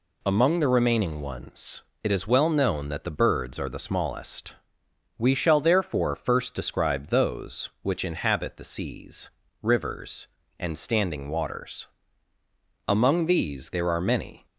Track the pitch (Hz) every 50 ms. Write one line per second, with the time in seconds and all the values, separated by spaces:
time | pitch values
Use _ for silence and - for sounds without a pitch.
0 | _ _ _ _ _ 101 95 104 123 143 170 175 156 131 127 120 120 120 117 113
1 | 101 82 78 76 71 67 65 - - - _ - - - - - _ _ _ _
2 | - 104 101 90 - 104 120 131 151 170 160 143 139 110 82 73 73 71 73 73
3 | - 85 76 - 117 113 87 67 62 64 64 - 71 65 65 78 - - 95 92
4 | 82 73 58 52 - - - - - - - _ _ _ _ _ _ _ _ _
5 | _ _ _ - 110 127 135 - - 170 156 151 139 165 175 190 190 - - 98
6 | 85 76 73 - _ - 123 127 - - _ 104 90 - - 92 82 76 73 69
7 | 71 76 117 127 123 80 62 58 53 52 - - - - _ _ _ 95 92 -
8 | - 90 82 - - 113 107 90 80 - _ - - - - - 92 143 117 98
9 | 95 92 - - - - _ _ _ _ _ _ - 110 120 110 76 65 53 50
10 | 50 - - - - _ _ _ _ _ _ _ 90 82 80 - - - 117 107
11 | 104 90 80 71 71 71 78 82 78 - - - - - - - - _ _ _
12 | _ _ _ _ _ _ _ _ _ _ _ _ _ _ _ _ _ - 104 107
13 | 117 131 160 175 165 156 180 170 101 76 69 65 - - - 90 87 87 85 85
14 | 90 104 123 101 65 50 - - _ _ _